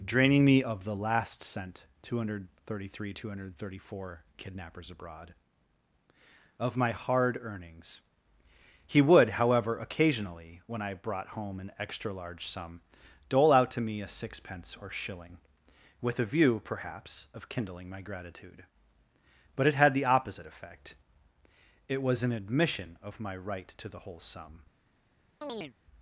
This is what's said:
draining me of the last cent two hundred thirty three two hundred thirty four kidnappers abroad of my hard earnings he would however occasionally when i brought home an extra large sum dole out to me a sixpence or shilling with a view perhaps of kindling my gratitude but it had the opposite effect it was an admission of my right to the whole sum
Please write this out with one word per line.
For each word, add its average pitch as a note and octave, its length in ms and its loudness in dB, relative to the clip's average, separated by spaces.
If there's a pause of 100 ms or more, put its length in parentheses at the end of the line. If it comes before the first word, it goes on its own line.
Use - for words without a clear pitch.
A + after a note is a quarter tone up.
draining C3 400 6
me C3+ 200 8
of A2 200 -4
the G#2 120 -4
last A2 480 -2
cent F#2 400 -10 (180)
two - 160 -6
hundred G#2+ 300 -4 (180)
thirty G2 240 -8
three G2+ 240 -10
two G#2 200 -10
hundred G2 280 -12
thirty G2 380 -12
four F2+ 260 -12 (160)
kidnappers F2+ 540 -14
abroad E2 420 -16 (1200)
of A#2 180 -2
my A#2+ 160 2
hard B2+ 500 0
earnings E2+ 580 -14 (880)
he D3 140 6
would C#3 300 10
however A#2 460 2
occasionally F2+ 920 -2
when A2+ 140 -6
i G2+ 140 -4
brought F#2+ 360 -6
home G2+ 280 -6
an G2 220 -12
extra G#2 320 -6
large F2 340 -10
sum E2+ 340 -10 (480)
dole C#3+ 240 8
out B2+ 200 6
to B2 80 -2
me G#2+ 200 -2
a G2 80 -10
sixpence - 720 -10
or G2 80 -12
shilling F2 500 -10 (640)
with A#2+ 200 0
a A#2+ 40 4
view A#2+ 380 4
perhaps - 720 -10
of - 140 -14
kindling F2+ 400 -6
my F#2+ 120 -10
gratitude F2+ 600 -12 (960)
but C3+ 100 2
it D3 80 4
had C#3 200 6
the C3+ 120 0
opposite A#2 400 2
effect - 480 -16 (960)
it C3+ 120 0
was B2+ 220 2
an B2 80 2
admission G#2 720 0
of G2+ 180 -12
my G2 160 -6
right F#2+ 300 -6 (100)
to - 120 -12
the - 120 -14
whole F2 200 -14
sum E2 400 -14 (1400)